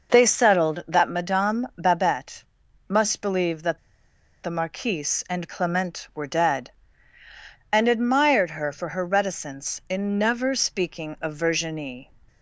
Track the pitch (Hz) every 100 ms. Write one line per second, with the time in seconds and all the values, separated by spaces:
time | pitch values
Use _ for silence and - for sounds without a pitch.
0 | _ 240 240 - 226 185 160 156 160 170
1 | 175 175 175 190 202 226 247 - 175 170
2 | 180 135 - - _ _ _ _ _ 202
3 | 214 - 202 185 175 160 165 160 _ _
4 | _ _ _ _ 175 165 165 - 247 165
5 | 147 - - 180 170 - 175 180 185 -
6 | - - 143 160 165 135 120 _ _ _
7 | _ - - - - - _ 214 233 233
8 | 240 262 294 254 175 156 147 143 165 170
9 | 175 196 196 - 151 135 - - _ 190
10 | 202 202 214 240 262 269 - - 175 -
11 | 156 151 160 151 165 156 160 156 139 127
12 | 139 - - _